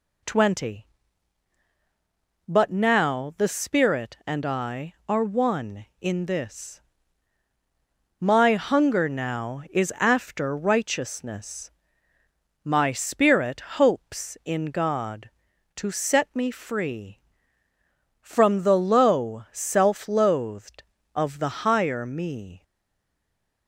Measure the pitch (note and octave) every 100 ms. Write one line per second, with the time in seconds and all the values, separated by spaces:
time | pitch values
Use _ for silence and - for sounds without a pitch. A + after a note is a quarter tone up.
0 | _ _ - A3 G#3+ F#3+ A#2+ G#2 _ _
1 | _ _ _ _ _ _ _ _ _ _
2 | _ _ _ _ - F3 - F#3 A3+ A3+
3 | D3+ C3 C#3 D#3 G#3 - - C#4+ B3 C#3
4 | A2+ - - D3+ C#3+ C3 A#2+ B2 D#3 _
5 | - G#3+ A3 G#3+ B3+ F3 A2+ G2+ G#2+ _
6 | F3+ F3+ F3 F3+ A2+ - - - _ _
7 | _ _ _ _ _ _ _ _ _ _
8 | _ _ F3+ A3 A#3 G#3+ - C#4+ D4 G#3
9 | D#3 C3+ B2+ A#2+ A#2 C3+ D#3 F#3 F#3 -
10 | G#3+ B3 - - C#3 D3 F3 A3 - -
11 | C3 - B2 G#2 - - - _ _ _
12 | _ _ _ _ _ _ D3+ D3 C#3+ B2
13 | - - C#4+ A#3+ B2 C3+ - - C4+ F3
14 | _ - - - - D#3+ D#3 D#3 E3 C#3
15 | A2+ G#2+ - _ _ _ _ - G#3 -
16 | - C#4 D4 B3+ B3 - - A3 E3 A2+
17 | G2 G#2 _ _ _ _ _ _ _ _
18 | _ _ - - G#3+ G3+ F#3 F#3+ F#3 A#3
19 | B3+ D#3 A#2 A2+ A2+ - - G3+ G3 G3+
20 | - G#3+ G#3+ D#3 A2+ G#2 - - _ _
21 | _ - D3+ C#3+ D3+ - A3 A3+ E3 B2
22 | A#2+ C#3+ F3 B2+ G2 F#2 _ _ _ _
23 | _ _ _ _ _ _